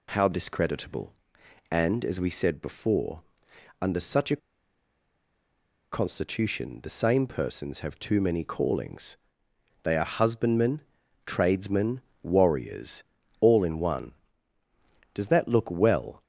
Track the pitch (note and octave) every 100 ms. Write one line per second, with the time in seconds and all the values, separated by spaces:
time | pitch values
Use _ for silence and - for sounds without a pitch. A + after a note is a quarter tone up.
0 | - G#2 G2 F2 - - E2 D2 - A#1+
1 | G1+ _ _ _ - - _ E2+ E2 A2+
2 | - F2+ F2+ - F#2 D2 - - A2+ F#2+
3 | - D#2+ _ _ _ - - _ F#2+ F2
4 | - C#3 - D3 _ _ _ _ _ _
5 | _ _ _ _ _ _ _ _ _ -
6 | F#2 - - - A2 - B1+ A#1 - -
7 | A2+ C3 C3 - C2 - C#2+ C2+ D#2 -
8 | - G#2 F#2+ E2+ D#2+ - C2 F#2 G1+ -
9 | - - _ _ _ _ _ _ E2 D#2+
10 | D#2+ - A2+ A2+ A#2+ A#2 A#2 D#3 _ _
11 | _ _ - - F2+ F#2+ G2+ G2 G#2+ B2+
12 | _ _ E2+ F#2 F#2 C#2+ G#1+ G1+ - -
13 | - _ _ _ A2+ A2+ F2 D#2+ E2+ C2+
14 | B1 - _ _ _ _ _ _ _ _
15 | _ - G#2 E3 - A#2 - F2 A2 E2
16 | G#1+ -